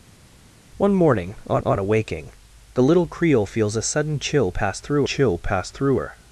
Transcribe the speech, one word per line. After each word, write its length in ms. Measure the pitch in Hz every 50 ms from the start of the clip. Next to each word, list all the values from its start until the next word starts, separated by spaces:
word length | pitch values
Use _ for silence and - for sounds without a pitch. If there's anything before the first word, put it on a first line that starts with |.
| _ - - - - - - - - - - - - - -
One 160 | - 196 202
morning, 440 | 196 185 170 156 120 98 85 90 107 - -
on 160 | - 110 127
on 160 | - - 127
awaking, 540 | 101 98 98 110 110 107 - 90 78 71 - - - - - - - - - -
the 80 | 127
little 240 | 127 139 170 180 170
Creole 400 | 151 - - 170 165 143 117 101
feels 300 | - - 113 107 104 104
a 60 | 113
sudden 360 | - - - 151 147 156 151
chill 340 | 139 - - - 147 110 92
pass 300 | - - 110 98 92 -
through 240 | - - 143 147
chill 360 | 131 - - - 139 113 87 87
pass 320 | - - 104 92 - -
through 260 | - - 135 139 131
her. 240 | 98 73 - - - - -